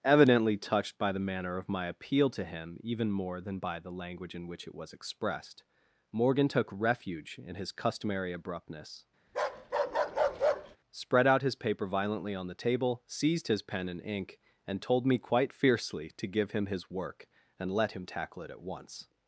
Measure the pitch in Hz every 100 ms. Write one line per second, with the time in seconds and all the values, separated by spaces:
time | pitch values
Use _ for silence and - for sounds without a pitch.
0 | 131 147 135 120 110 104 - 107 - -
1 | 101 95 98 92 92 90 90 95 87 -
2 | - 139 139 - 85 82 82 85 113 113
3 | 113 98 92 90 95 95 90 85 90 90
4 | 87 87 87 87 87 85 - - 80 -
5 | - - 107 73 - - _ _ _ _
6 | _ 110 123 135 143 139 110 98 110 123
7 | - 82 73 - 69 92 92 - 117 -
8 | 110 98 92 87 92 85 - 78 - -
9 | _ _ _ 494 - - - - 554 -
10 | - - - - - - - - _ -
11 | - 123 131 135 135 - 113 101 98 95
12 | 101 107 95 98 90 90 120 123 127 120
13 | _ - 147 165 - 104 - 98 92 87
14 | 104 101 92 - _ _ - 98 - 127
15 | 127 123 - 120 139 - 135 117 - 85
16 | 80 - 104 101 101 110 98 95 - 92
17 | 80 - - _ _ _ 92 101 107 95
18 | 90 90 82 - 80 - 90 87 - -
19 | - _